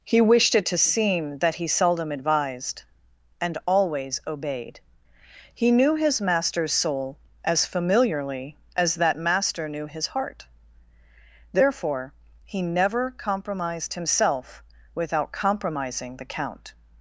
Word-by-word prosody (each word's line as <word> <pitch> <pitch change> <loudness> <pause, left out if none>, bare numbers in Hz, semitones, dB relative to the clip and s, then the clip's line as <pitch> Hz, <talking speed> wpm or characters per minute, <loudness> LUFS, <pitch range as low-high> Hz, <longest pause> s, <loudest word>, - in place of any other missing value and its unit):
He 230 - +3
wished 230 +1 +7
it 210 -4 +4
to 175 - 0
seem 175 -11 +3
that 165 +3 +2
he 170 0 -5
seldom 170 -2 +2
advised, 140 -3 -2 0.6
and 175 -2 -2
always 155 -9 +1
obeyed. 140 -5 -7 0.7
He 235 0 +2
knew 260 +5 +5
his 305 -5 +2
master's 170 -4 0
soul 135 -3 0 0.3
as 165 0 +3
familiarly 155 - 0 0.2
as 175 -2 +3
that 165 -1 +2
master 170 0 0
knew 150 0 -7
his 155 +1 -4
heart; 265 - -6 1.1
therefore 150 - +1 0.3
he 195 - -5
never 195 +9 +1
compromised 195 -7 -4
himself 170 - 0 0.3
without 160 -3 -2
compromising 140 -11 -3
the 130 - -12
count. - - -8
170 Hz, 120 wpm, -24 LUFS, 150-200 Hz, 1.1 s, wished